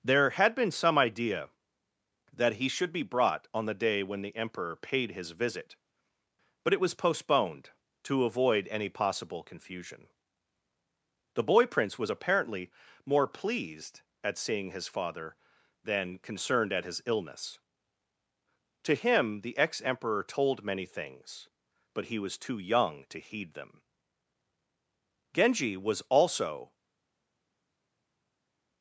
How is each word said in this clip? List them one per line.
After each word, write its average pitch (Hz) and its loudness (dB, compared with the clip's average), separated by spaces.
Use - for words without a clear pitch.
There 131 6
had 220 4
been 233 0
some 165 4
idea 110 2
that 117 2
he 107 -2
should 175 -2
be 160 -4
brought 110 2
on 110 -2
the 107 -2
day 104 2
when 98 -4
the 104 -8
Emperor 101 -6
paid 123 -4
his 87 -10
visit, 92 -4
but 165 4
it 180 2
was 175 0
postponed 131 0
to 135 2
avoid 113 2
any 107 -4
possible 87 -2
confusion. - -14
The 117 0
boy 202 6
Prince 117 0
was 107 -2
apparently 107 -2
more 139 4
pleased 98 -6
at 101 -2
seeing 101 -4
his 87 -8
father 82 -6
than 92 -2
concerned 110 0
at 90 -2
his 87 -8
illness. 101 -4
To 156 2
him 135 2
the 117 -8
ex 156 -2
Emperor 117 -2
told 135 -2
many 95 -2
things, - -12
but 98 -4
he 110 -4
was 95 -6
too 117 -6
young 90 2
to - -12
heed 90 -10
them. 69 -16
Genji 165 4
was 98 -2
also 95 2